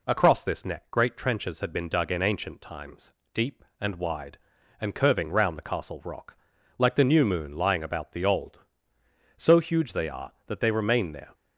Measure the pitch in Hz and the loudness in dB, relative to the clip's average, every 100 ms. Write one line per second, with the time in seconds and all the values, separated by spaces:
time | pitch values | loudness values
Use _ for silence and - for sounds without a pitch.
0 | - 123 175 135 - 82 95 85 _ - | -2 4 4 4 0 -4 -6 -8 _ 0
1 | 123 - 131 117 - 85 90 85 85 90 | 0 0 -4 -2 -4 -6 -6 -4 -2 -2
2 | 85 90 95 101 - 82 - 78 71 - | 0 0 0 0 -6 -12 -14 -14 -14 -18
3 | - _ _ - 127 _ _ _ 101 87 | -20 _ _ -4 -4 _ _ _ -6 -4
4 | 87 76 71 - _ _ _ _ 104 - | -4 -4 -10 -18 _ _ _ _ -8 0
5 | 143 98 80 98 95 78 - 85 - 78 | 2 2 0 0 0 -2 -6 -6 -6 -10
6 | 87 85 - _ _ _ _ - 123 - | -10 -12 -14 _ _ _ _ 0 0 4
7 | 135 156 117 87 73 73 92 90 78 82 | 4 6 4 0 -4 -2 0 0 -2 -6
8 | 78 87 92 92 71 - _ _ _ _ | -6 -2 0 0 -2 -18 _ _ _ _
9 | _ _ _ _ - 170 - 165 147 92 | _ _ _ _ 6 6 6 -2 0 -2
10 | 80 65 67 _ _ 104 113 110 107 120 | -4 -6 -12 _ _ -2 0 2 2 2
11 | 87 73 - _ _ | 0 -8 -16 _ _